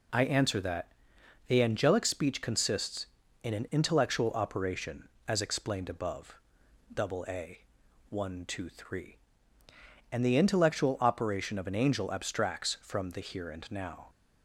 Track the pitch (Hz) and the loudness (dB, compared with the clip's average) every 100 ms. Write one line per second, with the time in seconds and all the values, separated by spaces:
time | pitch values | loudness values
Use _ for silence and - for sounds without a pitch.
0 | _ 117 127 135 131 107 90 85 - _ | _ 0 4 4 4 2 -2 -4 -6 _
1 | - - - - - 123 120 110 143 226 | -20 -20 -20 -20 2 4 4 4 4 4
2 | - - 143 - - 110 - 104 - - | 2 0 -2 0 -2 0 0 -2 -4 -8
3 | - _ _ _ 120 107 120 147 156 156 | -12 _ _ _ -4 -4 0 2 4 4
4 | 120 - 113 110 101 101 92 90 - 71 | 4 2 0 0 -2 0 -2 -2 -8 -10
5 | - _ - 110 104 - - 98 90 85 | -18 _ -4 -2 -2 -4 -4 -4 -6 -4
6 | 87 - - - _ _ _ _ _ - | -6 -6 -14 -20 _ _ _ _ _ -4
7 | 98 92 87 92 82 90 _ _ _ _ | -2 -4 -4 -6 -8 -14 _ _ _ _
8 | _ 104 98 90 90 - 85 - - 92 | _ -6 -4 -6 -8 -8 -8 -12 -8 -8
9 | - - _ _ _ _ - - - - | -8 -20 _ _ _ _ -20 -20 -20 -20
10 | _ 120 123 123 196 190 160 - 139 131 | _ 0 4 6 6 6 4 4 0 4
11 | 123 - 113 98 - 101 92 98 139 113 | 2 2 -2 -2 -4 -6 -4 2 2 2
12 | 92 95 - - 101 82 - - - 104 | -2 -4 -4 -2 -2 -2 -6 -8 -6 -4
13 | 92 98 - 95 85 80 - 101 92 78 | -4 -8 -10 -8 -8 -10 -8 -8 -8 -10
14 | - _ _ _ | -18 _ _ _